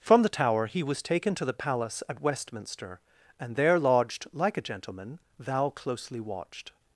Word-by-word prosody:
From 230 +1 +9
the 215 - +4
Tower, 110 - +2
he 175 +11 -3
was 145 -3 -3
taken 175 +4 +1
to 165 -1 -3
the 130 - -1
Palace 120 -6 -3
at - - -8
Westminster, 90 0 -5 0.4
and 120 -2 -9
there 165 +5 +6
lodged 125 -6 +3
like 195 +7 0
a - - -1
gentleman, 100 - -10 0.2
thou 135 +2 0
closely 125 -2 -7
watched. 100 -5 -10
130 Hz, 175 wpm, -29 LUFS, 115-165 Hz, 0.4 s, From